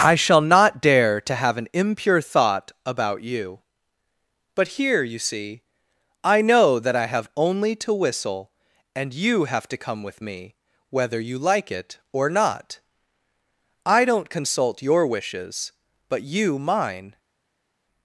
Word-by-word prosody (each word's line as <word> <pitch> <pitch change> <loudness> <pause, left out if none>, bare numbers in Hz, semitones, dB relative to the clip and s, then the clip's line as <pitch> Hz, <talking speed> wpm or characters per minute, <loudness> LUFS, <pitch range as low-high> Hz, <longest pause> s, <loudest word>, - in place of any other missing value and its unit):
I 160 +1 +7
shall 160 0 +6
not 180 +7 +6
dare 125 -8 +5
to 130 - -4
have 120 -2 0
an 115 -2 -7
impure 190 -1 +1
thought 140 - +1 0.2
about 125 -5 -3
you. 110 -5 -8 1.0
But 190 -2 +1
here, 270 +6 +1
you 115 -2 -9
see, 105 +1 -6 0.6
I 210 +1 +5
know 220 - +5
that 125 +2 -1
I 120 -2 +1
have 115 -1 -4
only 195 +8 0
to 220 0 -3
whistle 110 - -3 0.5
and 135 0 -6
you 215 - +1
have 145 - -4
to - - -8
come 105 - -8
with 100 -1 -13
me 95 -4 -13 0.3
whether 125 -3 -2
you 120 +3 -7
like 190 +7 0
it 90 - -10
or 135 +2 -1
not. 210 +4 -1 1.0
I 245 +3 +5
don't 215 -11 0
consult 140 -7 -2
your 160 +5 +3
wishes, 120 - -7 0.3
but - - -4
you 170 +1 -2
mine. 100 -7 -4
135 Hz, 145 wpm, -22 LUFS, 115-190 Hz, 1.0 s, I